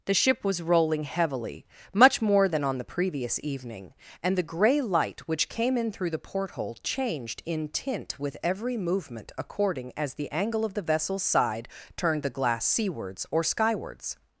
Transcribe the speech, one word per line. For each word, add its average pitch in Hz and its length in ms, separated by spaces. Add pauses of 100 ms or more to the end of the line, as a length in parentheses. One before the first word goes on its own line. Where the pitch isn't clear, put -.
The 196 100
ship - 280
was 180 200
rolling 160 400
heavily, 135 640 (260)
much 240 300
more 202 260
than 151 140
on 135 160
the 123 40
previous 151 600
evening, 123 500 (300)
and 185 120
the 175 140
grey 226 320
light 165 460
which 160 220
came 254 280
in 233 140
through 180 180
the 156 160
porthole 143 560
changed 160 640
in 156 240
tint - 500
with 139 220
every 214 360
movement 170 600
according 139 580
as 147 200
the 147 160
angle 220 340
of 202 80
the 202 80
vessel's 160 420
side 117 440 (300)
turned 156 260
the 143 80
glass 120 340
seawards 117 640
or 160 140
skywards. 170 760 (240)